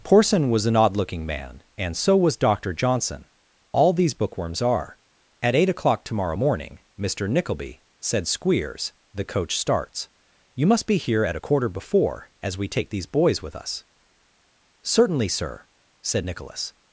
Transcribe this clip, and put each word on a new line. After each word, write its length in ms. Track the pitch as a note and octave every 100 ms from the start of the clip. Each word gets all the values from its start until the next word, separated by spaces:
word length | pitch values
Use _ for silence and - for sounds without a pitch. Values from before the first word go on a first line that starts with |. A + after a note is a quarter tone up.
Porson 460 | - G3+ G#3+ F#3+ C3+
was 160 | A2+
an 100 | A2
odd 220 | A2+ A2 G2+
looking 280 | F#2 E2+
man, 380 | D#2+ C#2+ C2 B1+ _ -
and 180 | F2+
so 220 | - - G3
was 180 | E3+
Doctor 380 | - B2 G2+ G2
Johnson; 540 | F2 B2+ B2+ - C2+ - _ _ _ _
all 220 | B2 E3
these 220 | F3 F3
bookworms 440 | - G2+ - E2+ E2+
are.' 380 | A#2+ A2 C2 - _ _ _ _
'At 100 | A#2+
eight 160 | B2+ F#3
o'clock 340 | F3+ C#3+ A2
tomorrow 340 | - A2 F#2
morning, 440 | D#2+ C#3 G2 B1+ B1+ _ -
Mister 300 | G2 - G2+
Nickleby,' 560 | D3 - D#2+ C#2 - _ _
said 300 | - A2 E2
Squeers, 640 | - F#3 C#3 D2 - - _ _
'the 120 | G2+
coach 340 | F#2+ - E2 -
starts. 500 | - G#2 - - - _ _ _ _
You 140 | - E3
must 180 | A3+ -
be 120 | G3+
here 260 | - A2
at 120 | G2+
a 100 | D#2+
quarter 260 | - C#3+ A#2+
before, 600 | F#2+ - G3+ G#2+ A1 - _
as 160 | G2 F#2
we 100 | G2+
take 220 | - -
these 160 | G2+ F2
boys 340 | C#3 E3 G2+
with 160 | D#2+ -
us.' 280 | - - _ _ _ _ _ _ _ _ _ _
'Certainly, 460 | - - A3+ D3+ G2
sir,' 360 | - D2+ A1 _ _ _ _
said 240 | - A2
Nicholas. 500 | F2 F2 - - - _ _